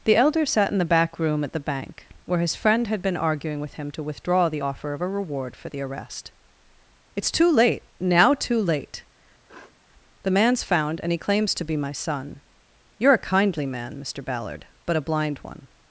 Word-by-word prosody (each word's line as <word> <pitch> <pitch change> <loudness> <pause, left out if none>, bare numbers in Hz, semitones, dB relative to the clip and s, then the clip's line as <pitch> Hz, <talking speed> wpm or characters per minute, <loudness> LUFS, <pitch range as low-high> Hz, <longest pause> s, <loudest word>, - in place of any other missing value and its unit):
The 215 - +5
Elder 300 +5 +4
sat 210 -6 +3
in 200 - +1
the 180 - +2
back 165 0 +2
room 150 -2 0
at 145 - -6
the 160 - -2
bank, 140 -2 -7 0.2
where 180 -1 0
his 170 -1 0
friend 225 +2 +2
had 215 -3 -3
been 190 -2 0
arguing 155 -2 -2
with 150 0 -8
him 145 -1 -7
to 155 - -8
withdraw 175 +4 +1
the 155 -2 -5
offer 140 +1 -4
of 145 - -7
a 180 - -1
reward 145 -11 -5
for - - -11
the 140 - -8
arrest. 135 0 -8 0.9
"It's - - 0
too 340 +1 +5
late, 240 -5 +4 0.2
now 180 +7 +6
too 240 -5 0
late. 165 -7 -3 1.2
The 190 - 0
man's 230 +6 +4
found 160 -3 0
and 170 - -2
he - - 0
claims 205 +4 +1
to 170 - -4
be 155 0 -2
my 140 -1 -4
son. 145 -1 -6 0.6
You're 270 +6 +7
a 230 - 0
kindly 190 -6 +2
man, 125 +1 -7
Mister 140 0 -7
Ballard, 125 -4 -7 0.2
but 170 -2 +1
a - - 0
blind 155 -1 -2
one." - - -15
165 Hz, 205 wpm, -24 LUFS, 145-200 Hz, 1.2 s, You're